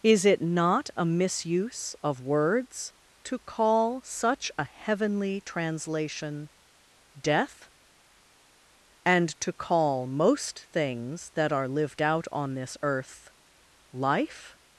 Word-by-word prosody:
Is 220 -2 +7
it 200 - +7
not 175 - +3
a 175 - +1
misuse 180 +4 0
of 145 -3 -2
words 150 - 0 0.3
to 255 - -5
call 225 +2 +2
such 245 +1 -1
a 155 - 0
heavenly 200 - -2
translation 155 -3 -5 0.7
death? 155 - 0 1.4
and 175 -2 +6
to 180 - -2
call 150 -9 +1
most 160 - +1
things 140 0 -3
that 155 -2 +1
are 135 -2 0
lived 150 +2 -2
out 160 +2 +2
on 140 -2 -4
this 130 -1 -7
earth 135 -2 -3 0.6
life? 140 - -1
165 Hz, 110 wpm, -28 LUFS, 145-200 Hz, 1.4 s, Is